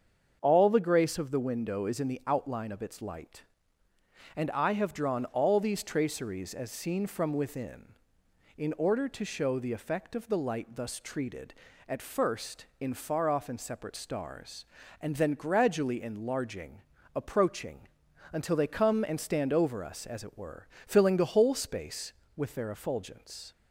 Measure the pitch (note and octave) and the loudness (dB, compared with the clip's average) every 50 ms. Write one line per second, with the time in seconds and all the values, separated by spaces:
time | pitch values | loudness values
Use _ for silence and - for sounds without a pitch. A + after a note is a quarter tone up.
0 | _ _ _ _ _ _ _ _ - C#3 D#3 F3 G3 G#3 G#3+ A#3 E3+ F3 F3 E3+ | _ _ _ _ _ _ _ _ 4 6 8 8 8 8 6 4 4 6 6 6
1 | E3 D#3 - - D#3 C3 C#3 C#3 B2 B2+ B2 A#2 A#2 G#2+ G2 G2+ G2+ G2+ A#2+ C#3 | 6 4 0 -4 -4 0 0 0 0 0 -2 -2 -2 -2 -2 0 0 0 0 0
2 | C#3 C3 B2+ - - C3 C#3+ C#3 - C#3 B2 A2+ A2 G#2+ G2+ G2+ A2+ G2 - - | -2 -2 -4 -4 0 0 0 0 0 -2 -6 -4 -4 -6 -6 -8 -8 -10 -8 -8
3 | A2+ G2+ E2+ E2 D2+ _ - - - _ _ _ _ _ _ _ _ _ _ _ | -8 -8 -8 -8 -12 _ -20 -20 -20 _ _ _ _ _ _ _ _ _ _ _
4 | _ _ _ - - - - D3 D#3+ D#3+ - C#3 D3 F3+ G#3 G#3 G#3 F3 - - | _ _ _ -20 -20 -12 -6 -4 -4 -2 0 0 0 0 2 0 0 -2 0 -2
5 | D3 C#3 B2+ B2 B2 - - B2+ C#3+ F3+ G#3 G#3 G3 A3 G#3 - - - - D#3 | 0 0 2 0 -2 -2 0 2 4 4 4 4 2 0 -2 -2 -6 -2 0 0
6 | D#3 D3+ - - C3 A2 F#2 F#2+ F#2 E2+ - - B2 A2+ - - - E3+ F3 F#3+ | 0 0 -2 -6 -6 -6 -6 -6 -8 -8 -8 -8 -8 -8 -8 -8 -4 -4 -2 -2
7 | G3+ G3 - - E3+ D#3 D3 C#3+ C#3+ C3+ - C#3 A#2 E2 B1+ - - - - _ | -2 -4 -2 -2 -2 0 0 -2 -2 -2 -4 -8 -8 -8 -12 -16 -20 -20 -20 _
8 | _ _ _ _ _ _ _ _ _ _ _ - D3+ D3+ D3+ - D#3 F#3 G#3+ B3 | _ _ _ _ _ _ _ _ _ _ _ -4 -4 -4 -2 0 2 2 2 2
9 | C#4 B3+ - - G#3+ - - - D3+ C3+ C3 C3 A#2+ B2 A2+ G#2+ - - D#3 F#3 | 0 -4 -4 -6 -8 -8 -4 -2 0 0 0 0 -2 -4 -4 -4 -4 -4 -4 -4
10 | - - - A#3 A3 - G#3+ F3+ C#3 B2 A2+ A#2 - - A#2 B2+ A#2+ A#2+ - - | -4 -8 -8 -8 -4 -2 -2 0 0 -2 -2 -4 -6 -8 -8 -8 -8 -6 -8 -10
11 | - - - D3+ C3+ A#2+ - C2 C2 - - - - - - - - - - - | -12 -8 -6 -4 -6 -4 -6 -12 -14 -14 -18 -20 -20 -20 -20 -20 -8 -8 -8 -8
12 | - - - - B3+ D3 A2+ G2+ - - - - - _ _ _ C3+ C3 B2 - | -8 -6 -2 0 0 0 0 -2 -6 -12 -14 -16 -20 _ _ _ -6 -6 -6 -6
13 | - - D3+ D#3+ E3 D#3 D3 C#3 - - B2 A2+ - - B2 - - G2+ - - | -4 -2 0 0 2 2 2 0 -2 -4 -10 -10 -8 -10 -10 -8 -10 -12 -10 -12
14 | - - C3 G#2 E2+ C#2 C2 - - - - - - _ _ - - - - - | -10 -6 -6 -6 -6 -8 -10 -14 -14 -16 -16 -16 -18 _ _ -20 -20 -20 -16 -8
15 | - D3+ D3+ C3+ D#3+ D3 D3 - - D3+ F#3 G#3+ B3 A#3+ D#3+ D#3 C#3+ B2+ A#2+ A#2 | -6 -6 2 2 2 2 2 -2 -2 0 4 4 4 4 4 2 0 0 0 -2
16 | A2+ A#2 A2 G#2 A2 A#2+ B2+ C3+ B2+ A2 G2+ F#2 E2 C#2 C#2 - _ _ _ _ | -4 -6 -8 -6 -4 -2 -2 -2 -2 -4 -6 -10 -12 -12 -16 -20 _ _ _ _
17 | _ - _ C#3 - - - G#3 G3 F3 - - - - D2 C2 - - _ _ | _ -8 _ -8 -6 0 4 4 4 4 4 -4 -10 -10 -12 -14 -20 -20 _ _
18 | _ _ _ - - - - D#3+ - - E3+ D3+ D3 C#3+ - - A3 A3 A3 A3 | _ _ _ -20 -16 -6 -6 -6 0 0 2 2 2 0 2 2 4 4 4 2
19 | G#3+ - D#3 D#3 - - F3 D3+ C#3+ C3 C#3+ E3 E3+ C#3 B2 G#2 F2 C#2+ - - | 0 0 -2 -6 -2 -2 0 0 2 4 4 4 4 4 0 -6 -8 -8 -10 -12
20 | - - - F2+ - - - - G2 D#2+ - - - _ - - - - - G#3 | -10 -10 -10 -10 -10 -12 -12 -10 -12 -10 -12 -14 -18 _ -20 -20 -14 6 6 8
21 | G3 F#3+ F#3+ F3+ F3 - - G#3+ A3+ C4 C4+ - - - - F2+ D2+ D#2 - - | 8 8 6 6 4 6 6 6 6 6 4 0 -4 -4 -6 -6 -6 -8 -10 -10
22 | - - _ _ _ _ _ - C#3+ - - C3+ A#2 G#2+ G#2 - - E3 C3+ A2+ | -12 -12 _ _ _ _ _ -4 -4 -4 -2 -6 -4 -4 -6 -6 -4 -2 -2 -2
23 | G2 - - - - - - - - - _ _ _ _ | -4 -8 -16 -18 -18 -18 -16 -16 -16 -18 _ _ _ _